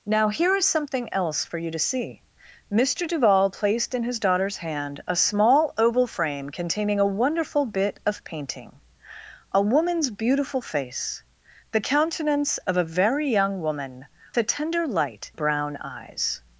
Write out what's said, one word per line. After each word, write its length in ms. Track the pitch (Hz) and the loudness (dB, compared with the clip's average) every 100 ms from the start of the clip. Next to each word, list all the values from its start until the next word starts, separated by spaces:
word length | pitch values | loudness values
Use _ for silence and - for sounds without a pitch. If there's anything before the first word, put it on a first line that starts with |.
| - | 2
Now, 220 | 214 214 | 2 2
here 260 | 208 359 | 2 2
is 100 | 392 | 2
something 480 | - 311 294 254 240 | 2 0 -2 -4 -2
else 320 | 190 175 151 | -2 0 -2
for 140 | - 165 | -4 -4
you 100 | 165 | -4
to 100 | 160 | -2
see." 440 | - 254 160 117 _ _ - - _ | -2 -2 -4 -10 _ _ -20 -20 _
Mister 340 | 202 269 - | 2 2 0
Duval 460 | 339 330 233 190 196 | -2 4 6 6 4
placed 420 | - 202 226 - | 2 0 0 -2
in 80 | 247 | -2
his 180 | 233 233 | -2 0
daughter's 380 | 196 180 196 - | 2 2 0 -4
hand 420 | 170 147 143 143 | -6 -4 -4 -8
a 100 | - | -4
small 600 | 175 - 202 220 277 311 - | 0 0 4 6 6 2 2
oval 300 | 233 233 247 | 2 4 0
frame 420 | - 156 143 139 | 0 -2 -2 -8
containing 500 | - 175 208 208 202 | -6 -4 -2 0 2
a 140 | 202 | 2
wonderful 540 | 196 262 320 311 294 262 | 2 0 0 0 0 0
bit 320 | 196 196 - | 0 -2 -2
of 200 | - 208 | -4 -4
painting. 580 | - 160 139 135 117 - _ _ - - - - _ | -8 -8 -8 -10 -14 -20 _ _ -20 -20 -18 -20 _
A 100 | 196 | 2
woman's 480 | 202 269 339 349 285 | 4 4 4 0 -2
beautiful 520 | 202 226 277 269 262 | -2 0 2 0 -4
face. 600 | - 147 127 - - - _ _ _ - _ | -2 -4 -4 -6 -8 -10 _ _ _ -20 _
The 100 | 220 | -4
countenance 760 | 220 285 320 - 302 294 285 - | 2 2 2 0 0 0 0 -2
of 200 | - 180 | 0 0
a 160 | 165 | 0
very 360 | 165 202 285 294 | 2 2 2 0
young 320 | 214 196 190 | 2 0 0
woman, 460 | 160 147 135 127 135 - - 240 | -2 -2 -6 -10 -18 -20 -4 -2
a 60 | |
tender 440 | 214 - 311 339 330 | -2 -2 -2 0 0
light 440 | 185 143 107 - | 0 0 -4 -16
brown 440 | - 151 147 147 147 | -2 0 0 -2 -4
eyes. 680 | 139 123 - - - - _ | -8 -10 -12 -6 -6 -6 _